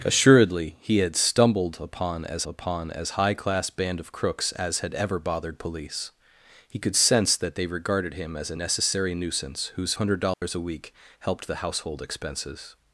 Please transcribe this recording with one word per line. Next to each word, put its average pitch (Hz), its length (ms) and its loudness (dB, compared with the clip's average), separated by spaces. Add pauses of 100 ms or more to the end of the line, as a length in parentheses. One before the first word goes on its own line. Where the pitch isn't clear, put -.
Assuredly 92 760 8
he 107 180 2
had 90 180 2
stumbled 101 640 4
upon 82 460 -6
as 82 200 -6
upon 82 460 -6
as - 200 -6
high 101 240 2
class 95 360 -2
band 90 300 -4
of 80 100 -12
crooks - 420 -2
as 87 280 -2
had 85 140 -6
ever 95 260 -2
bothered 82 380 -4
police. 82 520 -8 (580)
He 107 120 -8
could 95 160 0
sense - 400 4
that 87 180 -4
they 92 120 0
regarded 87 480 -2
him 80 220 -6
as 76 140 -6
a 80 60 -6
necessary 87 600 -2
nuisance 87 600 -4
whose 92 200 -2
hundred 101 240 0
dollars 92 360 -2
a 90 60 -4
week 85 320 -8 (280)
helped - 260 -4
the 78 100 -4
household 80 460 -6
expenses. - 720 -10 (200)